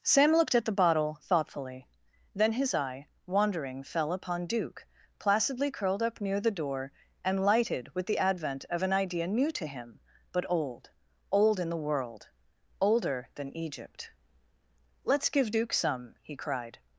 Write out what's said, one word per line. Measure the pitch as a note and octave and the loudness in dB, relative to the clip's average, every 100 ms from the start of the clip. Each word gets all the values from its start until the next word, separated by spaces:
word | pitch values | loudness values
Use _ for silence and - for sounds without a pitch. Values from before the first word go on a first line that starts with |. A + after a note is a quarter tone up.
Sam | - C#4 D4 | 4 6 6
looked | D#4+ D#4+ | 6 4
at | A#3+ | 2
the | A3+ | 2
bottle | G3+ F3 D#3+ D3+ D#3 | 4 4 4 0 -4
thoughtfully; | - F3 D3+ D3 C3 B2+ - _ _ _ _ | 0 0 2 -6 -8 -10 -16 _ _ _ _
then | F#3+ A3 | 0 0
his | A3+ C4+ | 2 0
eye, | D#3+ C3+ C3 - _ | 0 -2 -6 -14 _
wandering, | - F#3+ G#3 F3+ C3+ C3 | -2 0 2 0 -4 -6
fell | C3+ E3+ D3+ | -4 -2 0
upon | F#3 - F3 | -2 -4 -6
Duke, | E3+ A#3 D3 - - _ _ _ | -2 -2 -4 -8 -20 _ _ _
placidly | G3+ G#3 A3 B3 C#4+ | 0 2 0 -2 -2
curled | - F#3+ G3 | 0 -2 0
up | A#3 - | -2 -2
near | G3+ G3 | -2 0
the | G#3+ | 0
door, | F#3+ C#3+ C3+ C3+ _ _ _ | -2 -4 -4 -6 _ _ _
and | F#3 G3 | -2 2
lighted | G3 A#3 A#3 C3+ A#2+ | 4 2 2 -4 -4
with | F3+ | -6
the | F3+ G#3+ | -2 0
advent | F#3+ F#3 D3+ C3+ | 0 0 -4 -6
of | - F3 | -4 -2
an | F#3+ | 0
idea | F#3+ F#3+ F3 | 0 0 -2
new | E3+ A3 D4+ | 0 0 0
to | - | -2
him, | G#3 C#3 A#2+ A2 _ _ _ | -6 -8 -12 -16 _ _ _
but | F3+ F3+ | -4 0
old, | F3 C#3+ A#2+ - _ _ _ _ | 0 0 -6 -16 _ _ _ _
old | G3+ G#3+ G3+ | 4 4 4
in | E3 | 0
the | E3+ | -2
world | D3+ D3 A#2+ A2+ - _ _ _ _ _ | 0 -2 -2 -10 -20 _ _ _ _ _
older | G3+ A3+ F3+ B2+ B2+ | 2 4 2 -4 -6
than | - C#3 E3 | -8 -8 -4
Egypt! | E3 C#3 G2 - - _ _ _ _ _ _ _ _ _ | -6 -6 -12 -14 -18 _ _ _ _ _ _ _ _ _
"Let's | - C#4 - | -2 0 2
give | C#4+ A3+ | 0 2
Duke | A3 A#3 | 0 -2
some!" | - D#3+ B2+ B2 - | -2 -2 -2 -8 -18
he | - | -14
cried. | C#3 - C3 A#2+ - _ | -8 -4 -4 -6 -14 _